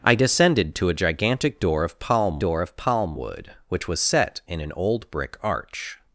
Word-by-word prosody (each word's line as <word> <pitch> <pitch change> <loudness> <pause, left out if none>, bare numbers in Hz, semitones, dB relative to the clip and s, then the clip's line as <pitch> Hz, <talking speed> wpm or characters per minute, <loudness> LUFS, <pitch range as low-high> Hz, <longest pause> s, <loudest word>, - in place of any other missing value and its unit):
I 120 - +7
descended 130 - +4
to 90 +2 0
a 85 - 0
gigantic 110 - 0
door 80 0 +1
of 85 - -5
palm 105 -10 0
door 80 +2 0
of 90 - -7
palm 110 - -1
wood 65 - -10 0.2
which - - -4
was - - -1
set - - +2
in 85 -2 -7
an 75 0 -8
old 105 +6 -2
brick - - -7
arch. - - -5
95 Hz, 195 wpm, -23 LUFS, 80-120 Hz, 0.2 s, I